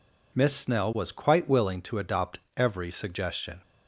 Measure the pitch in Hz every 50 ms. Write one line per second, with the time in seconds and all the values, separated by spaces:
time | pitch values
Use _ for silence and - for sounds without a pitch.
0 | _ _ _ _ _ _ _ 131 135 147 - - - - 123 107 95 107 113 107
1 | 95 - - - - 147 156 175 160 - 131 123 110 95 92 92 87 - 117 104
2 | 95 - 101 92 90 - - - _ _ _ - 123 120 98 92 87 87 85 -
3 | - 98 87 - 95 87 - - - - - 90 _ _ _ _ _